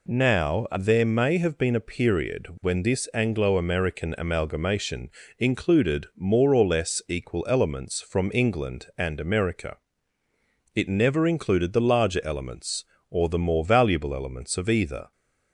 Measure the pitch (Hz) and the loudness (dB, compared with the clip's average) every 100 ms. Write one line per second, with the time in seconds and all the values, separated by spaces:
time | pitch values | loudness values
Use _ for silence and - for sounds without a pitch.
0 | - 120 131 98 73 90 117 98 98 113 | -2 0 2 2 2 -2 -2 -2 2 4
1 | 113 113 127 175 170 - 123 117 - - | 4 2 2 0 -2 0 0 0 -4 0
2 | 117 92 58 50 - 87 92 90 101 131 | 2 2 -2 -8 -12 -4 -2 0 0 -2
3 | - 113 113 107 101 95 87 90 92 - | -4 -2 0 2 2 2 2 0 0 -2
4 | 82 - 85 82 78 76 87 101 - 62 | -6 -4 -2 0 -2 -2 -2 -2 -4 -8
5 | 64 - - _ 123 127 - 165 90 73 | -10 -16 -20 _ -2 0 2 4 4 -2
6 | - - 95 113 139 131 98 82 82 - | -6 -6 0 4 4 4 4 2 -2 -8
7 | - 87 - 87 - 131 92 67 65 - | -4 -6 -4 -6 -2 0 0 -2 -8 -10
8 | - 98 95 113 123 87 65 64 - - | -4 -2 0 2 0 0 -6 -8 -14 -6
9 | 85 76 80 107 92 - - - _ _ | -6 -4 -2 0 0 -4 -14 -16 _ _
10 | _ _ _ _ _ _ _ - 90 98 | _ _ _ _ _ _ _ -4 -2 2
11 | 123 147 165 165 - 92 87 117 120 120 | 2 2 0 0 0 0 2 0 2 2
12 | 107 90 78 73 65 57 - - - _ | 2 0 -4 -6 -8 -12 -10 -10 -12 _
13 | _ 90 85 85 85 80 80 120 117 82 | _ -2 0 2 2 0 4 4 4 2
14 | 73 67 67 64 62 - 85 113 80 65 | -2 -6 -8 -10 -8 -4 0 0 0 -6
15 | - _ _ _ _ | -12 _ _ _ _